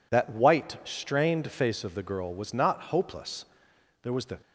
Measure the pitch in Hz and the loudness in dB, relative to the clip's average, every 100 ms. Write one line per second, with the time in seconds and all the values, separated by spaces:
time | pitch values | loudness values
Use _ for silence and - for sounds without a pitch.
0 | _ 120 - 107 131 160 - - - - | _ 2 2 4 6 6 0 -14 -12 -12
1 | - 139 160 165 147 - 123 104 101 90 | -2 2 2 2 -4 0 0 0 -4 -6
2 | 92 98 90 90 107 117 147 - - 160 | -4 -4 -4 -6 -4 2 2 0 0 0
3 | 185 82 - - - _ _ _ _ _ | 0 -8 -12 -14 -16 _ _ _ _ _
4 | 123 123 - - _ | -4 -4 -4 -12 _